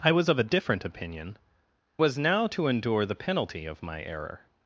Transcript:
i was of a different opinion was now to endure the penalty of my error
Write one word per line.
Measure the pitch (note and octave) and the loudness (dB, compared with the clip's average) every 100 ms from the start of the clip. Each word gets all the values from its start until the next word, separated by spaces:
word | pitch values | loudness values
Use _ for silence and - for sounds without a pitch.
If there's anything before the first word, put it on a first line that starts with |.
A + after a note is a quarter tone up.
i | D#3+ | 4
was | E3+ E3+ | 4 4
of | C#3 | 2
a | |
different | A2 F3+ - G2+ | 2 2 2 -2
opinion | F2+ - E2+ E2 E2 - _ _ _ _ _ - | -2 -8 -10 -8 -10 -14 _ _ _ _ _ 0
was | D#3 C3 | 0 2
now | D3+ G3+ A3+ | 0 2 0
to | - D3 | 0 2
endure | A#2+ A#2 A2 | 2 2 2
the | G2+ | 2
penalty | G#2 - F#3 G#2 E2+ | -2 -2 -2 -2 -6
of | D#2 D#2 | -8 -8
my | E2+ D#2+ | -8 -8
error | - D#2 D2+ E2 _ _ | -8 -8 -8 -12 _ _